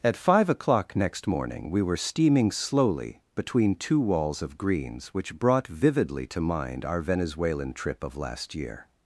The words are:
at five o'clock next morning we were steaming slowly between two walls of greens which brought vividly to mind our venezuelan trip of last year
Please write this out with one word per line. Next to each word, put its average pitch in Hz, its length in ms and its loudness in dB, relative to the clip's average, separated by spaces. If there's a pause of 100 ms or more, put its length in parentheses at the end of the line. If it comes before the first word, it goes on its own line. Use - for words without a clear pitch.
at 117 140 2
five 190 320 4
o'clock 123 460 0
next 101 320 -2
morning 69 420 -2
we 98 140 0
were 87 120 0
steaming 143 560 4
slowly 85 720 0 (140)
between 107 400 2
two - 240 0
walls 80 420 0
of 71 160 -8
greens 69 520 -4
which 95 280 -6
brought 127 300 2
vividly 80 580 2
to - 160 -6
mind 69 420 -2
our 85 180 -2
venezuelan 78 720 -2
trip - 300 -6
of 69 140 -8
last 64 380 -8
year 64 320 -8 (180)